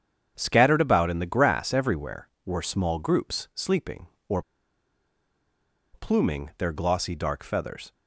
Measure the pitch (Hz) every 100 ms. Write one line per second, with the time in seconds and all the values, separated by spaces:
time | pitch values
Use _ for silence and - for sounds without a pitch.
0 | _ _ _ - - 117 131 151 143 95
1 | 85 85 87 113 135 73 - 131 131 78
2 | 71 50 - _ - 87 - 101 87 82
3 | 78 180 - - - - - 185 - -
4 | 87 _ _ 92 - _ _ _ _ _
5 | _ _ _ _ _ _ _ _ _ -
6 | - 220 120 71 71 - 87 78 87 90
7 | - 80 78 71 - 101 67 - - _